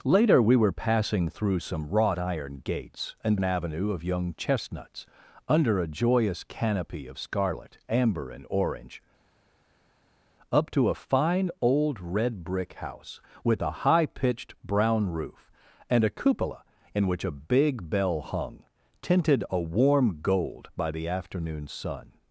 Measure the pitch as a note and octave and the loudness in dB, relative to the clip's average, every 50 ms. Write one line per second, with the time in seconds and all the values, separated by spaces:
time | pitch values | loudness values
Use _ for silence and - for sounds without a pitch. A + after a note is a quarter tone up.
0 | - B2 D#3+ G3+ A#3 A3 F3+ C3 A2+ A2 C3 A#2+ A2 G2 F2+ - - A2+ A2+ A2 | 2 4 4 4 6 6 6 6 8 6 6 6 6 4 2 0 0 2 2 2
1 | G#2+ - - F#2+ F2 E2 - - G#2+ G2+ F#2+ F2 - - F#2 D#2+ D2+ D2 F2+ G#2+ | 2 2 0 0 0 0 0 -2 0 0 0 0 -2 -4 -4 -4 -4 0 2 2
2 | A2 G2+ F2+ F2 F2+ F2+ F2+ D#2+ C#2+ C#2 C#2 C#2 - - F2 D2+ C2 C2+ - - | 4 2 2 0 -2 -2 -2 -4 -4 -6 -10 -8 -6 -4 -4 -4 -6 -10 -12 -12
3 | - - - _ - G#2+ G#2+ F#2+ F#2+ F#2 F#2 F2 D#2+ E2 D2+ D#2+ G2 G#2 G2+ E2+ | -12 -12 -12 _ 0 0 0 2 2 0 0 0 -2 -2 -4 -2 -2 -2 -2 -2
4 | E2 F2+ F2+ F2+ F2+ F2 E2 - - - C#3 A#2+ - - - - - - _ - | -2 -2 -2 0 -2 -4 -4 -6 -2 -2 -2 -2 -2 -8 -10 -12 -12 -14 _ -20
5 | - _ _ - - - - - _ - C#3+ E3 D3+ A#2+ G#2 F#2+ F2 D#2+ D2+ - | -20 _ _ -20 -20 -20 -20 -20 _ 0 2 2 4 2 2 2 0 -2 -2 0
6 | A#2+ A#2 B2+ B2 A2+ G2+ F2 - - _ - - A#2+ A2 G#2+ F#2+ E2+ - - D#2 | 2 2 4 4 2 0 -2 -4 -10 _ -6 -2 -2 0 0 -2 -4 -6 -8 -10
7 | C2+ B1+ C#2 - - - - G2+ G2 F#2 D#2+ A#1 - - - _ _ - A2 B2+ | -10 -12 -12 -14 -12 -6 -2 -2 0 0 -2 -6 -10 -18 -20 _ _ -2 0 2
8 | B2+ A#2 F#2 D2+ C#2 B1 A#1+ B1+ - - - G2 F#2+ E2 C#2 A#1+ B1 B1 - - | 2 2 0 -2 -6 -8 -10 -14 -8 -4 -2 0 0 0 -2 -6 -10 -16 -20 -20
9 | _ _ _ _ _ _ _ _ _ _ _ _ _ _ _ _ _ _ _ _ | _ _ _ _ _ _ _ _ _ _ _ _ _ _ _ _ _ _ _ _
10 | _ _ _ _ _ _ _ _ _ _ - C#3+ D#3+ - - C#3+ B2+ G2+ E2+ - | _ _ _ _ _ _ _ _ _ _ 0 0 0 2 0 2 2 2 0 -2
11 | - _ - C3 D3 E3 F3+ F#3 F#3+ F3 - _ - A#2+ C3+ D3 D3+ D3+ C3 G2 | -2 _ 2 2 2 2 2 0 0 -2 -2 _ 0 2 2 2 2 0 -2 -4
12 | F2 E2+ F2+ G#2 A#2 B2 A#2 F#2+ E2 F2+ F#2 F#2 F2+ _ - - D#2+ C#2+ C#2 - | -6 -2 0 0 0 0 -2 -4 -6 -4 -2 -2 -4 _ -8 -10 -10 -10 -10 -14
13 | - - - - _ _ - - _ A2+ - - E2 D#2 D#2 - - C3+ C3 E3+ | -18 -20 -20 -20 _ _ -20 -2 _ 0 0 2 0 -6 -4 -2 0 2 4 4
14 | D#3+ C#3+ _ - - B2+ A#2+ - - - - _ - F#2+ G2 G#2 A2 A2+ A2+ A2 | 2 0 _ -2 -2 -2 -2 -2 -10 -20 -20 _ -6 0 2 2 4 4 2 2
15 | G#2 F#2 E2 D#2+ D2+ B1+ - - _ _ _ _ _ - _ _ - _ B2 B2 | 0 0 -2 -4 -6 -6 -10 -18 _ _ _ _ _ -20 _ _ -4 _ 2 2
16 | A2 G#2 _ - - C#4 C4+ - F#2+ D2+ C2+ - _ _ _ _ _ _ _ G#2 | 2 2 _ 0 0 0 0 2 -2 -6 -6 -10 _ _ _ _ _ _ _ 0
17 | G2+ F#2 F2+ F2 - F2+ D2+ C#2+ D2 _ A#2+ C3 D3+ D3+ C3+ A2+ F2+ D#2 F#2 G2 | 0 2 0 0 -2 -6 -6 -8 -2 _ 2 2 2 2 0 -4 -6 -4 -2 0
18 | G2 F#2 E2+ D#2 D2 - - F2 C#2+ B1 A1+ - - _ _ _ _ _ _ _ | 0 0 0 -2 -4 -4 -4 -4 -4 -6 -10 -16 -20 _ _ _ _ _ _ _
19 | - - F3 F#3 D#3+ - C#3+ A#2+ - - - F2+ F2 E2 D#2+ G#2 C3 C#3+ C#3+ C#3+ | -2 0 2 2 4 2 2 2 0 -2 -2 -2 -2 0 2 2 4 4 4 4
20 | C3 A2 E2+ D2+ D#2 G#2 F#2+ F#2+ E2 C2+ A1 B1 - - - - E2 D#2+ D#2 D#2+ | 2 2 0 -2 0 0 0 2 0 -4 -8 -12 -18 -12 -6 -4 -4 -4 -2 -4
21 | D#2+ E2+ F2+ F#2 F2+ - - F2+ E2 E2 D#2 D2+ D2 - - - - F2 D2 C2 | -4 -2 -4 -4 -6 -6 -6 -4 -4 -4 -4 -6 -8 -10 -12 -8 -6 -6 -6 -6
22 | A#1 A#1 _ _ _ _ | -10 -16 _ _ _ _